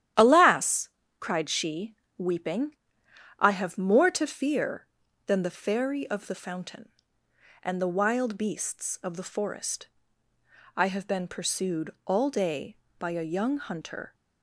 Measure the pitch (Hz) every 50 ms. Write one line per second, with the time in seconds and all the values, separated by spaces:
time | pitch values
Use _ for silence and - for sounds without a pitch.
0 | _ _ _ - 220 247 294 339 359 285 175 135 - - - - - - _ _
1 | _ _ _ _ - - 190 160 160 - - - - 160 151 165 202 220 _ _
2 | _ _ _ - 180 180 175 170 - 160 165 220 285 302 _ _ _ _ _ _
3 | _ _ - - - - - _ - 202 202 185 202 175 - - 185 190 202 254
4 | 339 - - - 214 - - - 262 285 302 226 151 - 104 - _ _ _ _
5 | _ _ _ _ _ - 202 190 175 175 - - - 202 208 240 254 269 285 285
6 | 277 - 208 202 - - 190 - - 185 180 180 175 - - - - _ _ _
7 | _ _ _ _ _ _ _ _ _ - - _ _ 180 185 180 185 180 175 190
8 | 202 214 240 247 254 233 208 190 214 214 165 - - - - _ - - - -
9 | - 185 170 175 180 - - 208 208 185 - - - - - - - _ _ _
10 | _ _ _ _ _ _ _ _ _ _ _ - - - _ - 180 190 185 202
11 | 185 - 202 185 180 170 - - 170 - - - 190 185 175 160 160 151 - _
12 | _ - 185 208 262 285 277 214 190 170 151 135 - - - _ _ _ _ _
13 | - 170 170 170 165 160 165 190 208 254 285 285 - - 185 165 156 - - -
14 | - - _ _ _ _ _ _